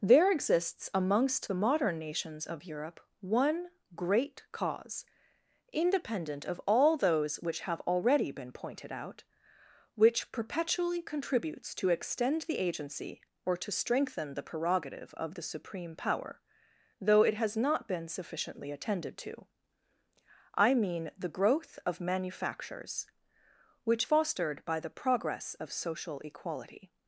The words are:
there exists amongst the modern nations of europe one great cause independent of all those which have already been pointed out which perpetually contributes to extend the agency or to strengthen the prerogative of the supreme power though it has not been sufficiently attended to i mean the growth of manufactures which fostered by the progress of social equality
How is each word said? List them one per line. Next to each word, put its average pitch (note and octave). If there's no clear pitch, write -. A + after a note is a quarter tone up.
there D4
exists -
amongst G3+
the F#3
modern A3
nations D#3
of D#3+
europe D#3
one D4
great G3+
cause -
independent A3
of F3
all C#4+
those D#3
which E3+
have E3+
already F3+
been B2+
pointed -
out C3+
which A#3
perpetually E4
contributes -
to F#3
extend B3+
the -
agency -
or F3+
to -
strengthen A#3+
the C#3
prerogative E3+
of E3
the E3
supreme E3
power -
though G#3
it G#3
has G#3+
not C#4
been E3
sufficiently -
attended D3+
to -
i A#3+
mean F3
the F3+
growth A#3
of F3+
manufactures F3+
which A3+
fostered F#3+
by D#3+
the D#3
progress F3
of D#3
social D#3+
equality -